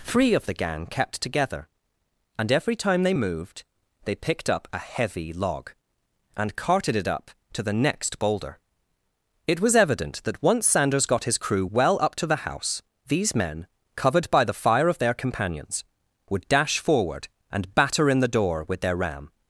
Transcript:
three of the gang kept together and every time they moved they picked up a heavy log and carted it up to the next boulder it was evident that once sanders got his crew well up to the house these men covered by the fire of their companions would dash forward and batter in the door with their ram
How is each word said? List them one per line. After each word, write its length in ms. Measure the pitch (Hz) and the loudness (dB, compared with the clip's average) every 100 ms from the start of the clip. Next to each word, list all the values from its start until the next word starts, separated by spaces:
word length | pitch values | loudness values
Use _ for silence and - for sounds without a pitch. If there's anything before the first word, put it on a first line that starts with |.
three 300 | - 233 262 | 0 2 4
of 120 | 180 | 2
the 80 | - | 0
gang 320 | 90 87 78 82 | -4 -4 -4 -6
kept 340 | - 123 - | -4 -4 -4
together 460 | 127 143 135 73 - _ _ _ _ _ _ - | -6 -2 -2 -6 -12 _ _ _ _ _ _ -6
and 120 | 110 | 0
every 240 | 143 226 | 0 0
time 280 | 233 202 180 | -2 0 2
they 100 | 185 | 2
moved 540 | 185 98 82 87 - - _ _ _ | 2 0 -4 -8 -16 -20 _ _ _
they 100 | - | -6
picked 340 | 101 - 165 - | -4 -2 -2 -2
up 180 | 87 - | -2 -4
a 60 | 90 | -12
heavy 560 | - - 113 92 80 | -8 -4 -4 -4 -8
log 380 | 85 95 71 - _ _ _ _ _ _ - | -4 -4 -4 -10 _ _ _ _ _ _ -6
and 180 | 104 | -6
carted 400 | - - 190 175 | -4 0 0 2
it 120 | 110 92 | -2 -2
up 240 | 76 - _ _ | -6 -8 _ _
to 100 | - | -6
the 120 | 107 | -2
next 440 | 104 139 - - - | 0 0 -2 -8 -2
boulder 420 | 104 104 80 - _ _ _ _ _ _ _ _ | -2 -2 -6 -14 _ _ _ _ _ _ _ _
it 140 | - 170 | -2 2
was 160 | 226 | 4
evident 460 | 233 180 110 73 - | 6 4 2 -4 -6
that 180 | - - | -6 0
once 260 | 156 233 - | 2 4 2
sanders 380 | 165 139 139 | 2 2 2
got 200 | - 120 | 2 0
his 120 | - - | 0 -4
crew 300 | - 98 | 0 0
well 340 | 92 110 143 196 | 2 2 2 2
up 120 | 151 - | 0 -2
to 100 | 160 | -2
the 180 | 156 | -2
house 380 | - 143 - - _ _ - | -2 -6 -6 -6 _ _ -4
these 260 | 160 208 | -2 0
men 340 | 120 82 78 90 _ _ | 0 -2 -6 -14 _ _
covered 360 | - 135 165 160 | 0 2 2 4
by 140 | 156 | 2
the 100 | 113 | 2
fire 340 | - 117 117 170 | 0 2 4 2
of 100 | 165 | 2
their 160 | 120 | 0
companions 680 | 120 127 - 95 78 - - - _ _ _ _ | 0 -4 -2 -4 -4 -8 -10 -12 _ _ _ _
would 200 | 95 - | -6 2
dash 280 | 139 151 - | 2 2 -2
forward 500 | - 139 87 69 - _ _ | 2 2 2 -6 -14 _ _
and 240 | 101 92 | -6 0
batter 360 | - 139 - 147 | 2 2 2 2
in 100 | 131 | 4
the 140 | 127 | 2
door 320 | 117 95 80 78 | 2 2 -2 -4
with 140 | 92 | -2
their 140 | 92 90 | -2 0
ram 340 | 87 71 71 _ | -2 -6 -14 _